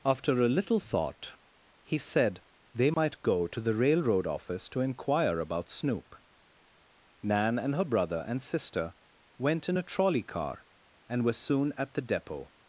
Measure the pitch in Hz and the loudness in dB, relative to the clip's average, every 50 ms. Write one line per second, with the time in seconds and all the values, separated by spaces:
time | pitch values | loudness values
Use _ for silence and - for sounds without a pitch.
0 | - 135 135 - - - 131 123 120 120 127 175 202 - 233 208 - - - 90 | 4 2 2 2 2 2 4 4 4 4 4 2 2 2 0 0 0 0 0 0
1 | 80 71 - _ - - - _ _ _ _ _ _ _ _ _ _ - 160 151 | 0 0 -4 _ -14 -16 -16 _ _ _ _ _ _ _ _ _ _ -4 -2 -2
2 | - - - 156 123 104 92 - - _ _ _ _ _ - 110 123 147 160 160 | 0 2 2 4 4 2 0 -4 -16 _ _ _ _ _ -2 2 2 2 4 2
3 | 160 151 - - - 117 98 90 87 85 - 120 113 113 110 110 123 139 156 175 | 0 0 -2 -2 0 2 2 2 2 -2 -4 -4 -2 0 0 2 2 2 2 2
4 | 160 120 104 92 82 85 76 73 - - 90 92 - - - 127 127 135 127 - | 2 2 2 2 2 0 -4 -4 -4 -6 -6 -6 -6 -4 -2 -2 -2 -2 -4 -4
5 | - - 139 165 160 104 85 82 80 80 85 85 87 - - - - 143 117 82 | -2 0 0 2 2 0 0 0 -2 -2 -2 -4 -4 -4 -6 -2 -2 -2 -2 -2
6 | - - - - _ _ _ _ _ _ _ _ _ _ _ _ _ _ _ _ | -6 -12 -20 -20 _ _ _ _ _ _ _ _ _ _ _ _ _ _ _ _
7 | _ _ _ _ - 104 104 104 107 113 117 120 107 139 143 160 196 151 117 101 | _ _ _ _ -2 0 2 2 2 2 0 0 -2 -2 -2 -2 -2 0 2 0
8 | 90 82 85 82 - - 120 131 - - - 156 - - - 90 82 82 - - | 0 0 -2 -4 -4 -4 -4 -4 -4 -2 -2 -2 -4 -4 -4 -4 -4 -4 -8 -16
9 | _ _ _ _ _ _ _ - 123 143 160 165 - - 180 185 175 - - - | _ _ _ _ _ _ _ -2 0 0 0 0 -2 -2 -2 -2 -2 -2 0 2
10 | 190 196 170 120 - - - 87 78 69 - - - _ _ _ _ _ _ - | 2 2 2 0 -2 -4 -6 -4 -4 -4 -6 -10 -14 _ _ _ _ _ _ -20
11 | _ - 123 123 117 117 113 - - - 143 135 143 147 - - 135 135 - 151 | _ -4 -2 2 2 2 0 0 0 0 0 2 2 -2 -2 -4 -8 -4 -4 -8
12 | 131 113 104 85 - - 78 71 67 - - _ - | -2 -2 -2 -2 -2 -6 -10 -10 -10 -14 -18 _ -20